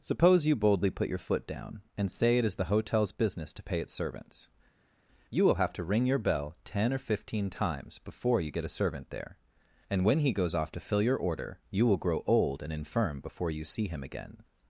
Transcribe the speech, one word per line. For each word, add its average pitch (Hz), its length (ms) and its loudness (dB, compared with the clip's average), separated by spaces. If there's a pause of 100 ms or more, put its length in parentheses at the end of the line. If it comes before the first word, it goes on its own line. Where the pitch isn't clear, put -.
Suppose 165 440 4
you 151 80 4
boldly 101 340 4
put - 200 -2
your 90 100 -2
foot 82 260 0
down, 64 360 -8 (140)
and 98 160 0
say 120 280 4
it 117 60 2
is 104 100 0
the 90 180 0
hotel's 107 380 2
business 92 420 -2
to - 80 -12
pay 87 200 -2
its - 120 -8
servants? - 560 -8 (800)
You 156 160 2
will 104 160 4
have 90 120 2
to 95 100 -6
ring 107 240 2
your 131 100 2
bell 78 380 -2 (100)
ten 113 300 -2
or 131 40 -4
fifteen 104 520 -4
times - 480 -4
before 117 420 -2
you 76 100 -4
get 78 140 -4
a - 140 -6
servant 73 320 -2
there; 53 260 -10 (540)
and 92 120 2
when 131 180 4
he 143 120 2
goes 90 220 0
off 78 160 -2
to - 100 -8
fill 104 220 0
your 123 160 2
order 73 400 -4 (100)
you 101 160 2
will 101 140 4
grow 82 260 0
old 87 380 2
and 78 100 -6
infirm 76 480 -2
before 82 300 -4
you 78 140 -4
see 107 220 -4
him 78 160 -6
again. 50 400 -12 (260)